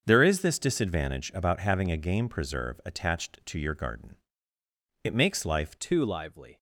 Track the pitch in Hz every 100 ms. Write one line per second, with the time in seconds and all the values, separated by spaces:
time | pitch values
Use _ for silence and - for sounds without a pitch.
0 | - 113 165 190 180 - 139 - 95 85
1 | 69 67 - 95 87 87 98 95 95 80
2 | 82 101 120 - 71 69 60 - - -
3 | 87 85 - - - 82 76 78 65 55
4 | - - _ _ _ _ _ _ _ _
5 | - 113 180 - 85 78 76 - - 175
6 | 123 85 78 78 117 -